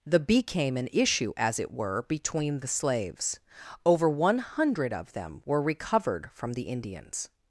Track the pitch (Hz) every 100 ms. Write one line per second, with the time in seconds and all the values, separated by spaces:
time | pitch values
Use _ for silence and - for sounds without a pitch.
0 | - 165 147 240 - 180 139 127 123 175
1 | 254 - 110 - 113 113 - 123 104 98
2 | 123 156 - 160 147 143 123 - 143 120
3 | 92 - - - _ - - - 170 170
4 | 160 147 175 247 240 - 311 190 127 98
5 | 82 107 82 78 - 147 147 151 - 220
6 | - 92 123 - 120 120 - 123 110 87
7 | - - - _ _